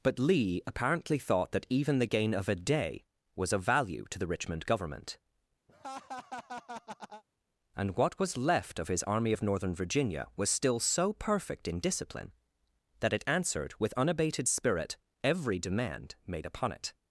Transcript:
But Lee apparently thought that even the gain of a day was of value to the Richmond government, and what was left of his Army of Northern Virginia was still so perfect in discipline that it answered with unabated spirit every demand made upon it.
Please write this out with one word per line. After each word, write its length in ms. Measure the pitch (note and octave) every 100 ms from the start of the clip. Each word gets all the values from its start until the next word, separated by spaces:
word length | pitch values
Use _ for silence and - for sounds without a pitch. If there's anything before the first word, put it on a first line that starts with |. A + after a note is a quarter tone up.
But 140 | C3+ -
Lee 440 | C#3 F3+ G2 F2
apparently 540 | - - B2 E3 - D3
thought 320 | - F#2 F2+
that 160 | F#2+ -
even 300 | B2+ D3 C3+
the 80 | A#2
gain 260 | A2 G#2+
of 160 | G2+ G2
a 60 |
day 480 | F#2+ F2+ D3+ E2+ - _ _ _
was 180 | - F#2
of 100 | G2+
value 420 | F2+ C3+ A2 A#1+ -
to 100 | F#2
the 80 | F2+
Richmond 380 | E2+ - E2
government, 520 | - A2+ E2+ B1+ - - _ _ _ _ _ - C4+ C4+ - B3+ - B3 - B3 - A#3 - G#3+ G3+ G#3+ _ _ _ _ _ -
and 200 | G2+ F#2+
what 220 | D#3 -
was 200 | F#3+ -
left 420 | C#3 D#3+ - -
of 80 | E2
his 160 | F2+
Army 280 | - G#2+ A2+
of 120 | G#2+
Northern 320 | G#2 G2 F#2+
Virginia 520 | F2 F2+ C#3+ B2+ D2 - -
was 120 | G2+
still 300 | - C3+ A#2
so 340 | - - F#3+
perfect 560 | G#3+ - G3+ - - -
in 100 | E2+
discipline 540 | F3 - - - G1+ - _ _ _ _ _ _
that 120 | A2
it 120 | G#2+ -
answered 480 | E3+ F3 - C2+ -
with 140 | G#2+
unabated 540 | - D3 E3 D#3+ - B2+
spirit 480 | - B2+ F2 D2+ - _ _
every 360 | C3+ F3+ C3 F#2
demand 560 | F#2 G2 A#2+ C2+ - - -
made 200 | E2+ E2
upon 260 | - A2
it. 220 | - - _ _